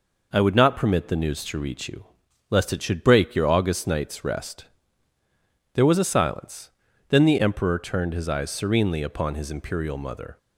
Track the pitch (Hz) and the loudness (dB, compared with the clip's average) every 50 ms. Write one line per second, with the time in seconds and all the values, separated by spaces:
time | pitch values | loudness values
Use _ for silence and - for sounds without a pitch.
0 | _ _ _ _ _ _ - 104 101 101 92 117 127 139 131 - - 110 92 85 | _ _ _ _ _ _ 0 2 2 4 6 6 4 4 4 2 0 2 2 0
1 | - - 92 82 80 78 71 - - - - 78 71 69 64 - - - - - | 0 -2 -2 -2 0 -2 -2 -4 -8 -8 -8 -6 -6 -6 -8 -8 -12 -12 -12 -16
2 | - _ _ _ _ _ _ _ _ _ 104 98 92 - 98 - - - 101 82 | -18 _ _ _ _ _ _ _ _ _ 0 0 0 0 -6 -6 -4 -4 -4 0
3 | - 127 123 113 87 - - 85 80 76 82 90 92 92 85 - - 87 82 76 | 4 6 6 6 4 2 0 0 2 4 2 2 2 0 -4 -4 -4 -4 -2 -2
4 | 71 - - - - 71 52 50 - - - - - _ _ _ _ _ _ _ | -4 -6 -10 -8 -6 -6 -6 -6 -8 -14 -18 -18 -20 _ _ _ _ _ _ _
5 | _ _ _ _ _ _ _ _ _ _ _ _ _ _ _ - 127 151 170 190 | _ _ _ _ _ _ _ _ _ _ _ _ _ _ _ 2 4 4 4 2
6 | 185 - - 120 87 69 50 - - - - - - _ _ _ _ _ _ _ | 0 0 2 0 0 0 -2 -8 -14 -16 -18 -20 -20 _ _ _ _ _ _ _
7 | _ _ 139 139 151 156 151 107 107 104 101 - 104 90 85 82 - - - 92 | _ _ 4 6 6 6 4 4 2 0 0 0 -2 -2 -2 -2 -4 -4 -4 -2
8 | 87 87 85 87 80 82 73 71 71 - - - 104 98 110 113 107 95 85 78 | -2 -2 -4 -4 -4 -4 -4 -4 -4 -6 -6 -6 -2 0 2 2 2 0 0 -2
9 | 73 71 - - 80 76 73 76 73 69 76 71 - - 92 85 80 76 69 69 | -4 -6 -6 -6 -6 -4 -4 -6 -8 -8 -10 -10 -8 -6 -6 -6 -4 -6 -6 -8
10 | 69 65 62 62 - - - _ _ _ _ | -8 -10 -10 -12 -14 -16 -16 _ _ _ _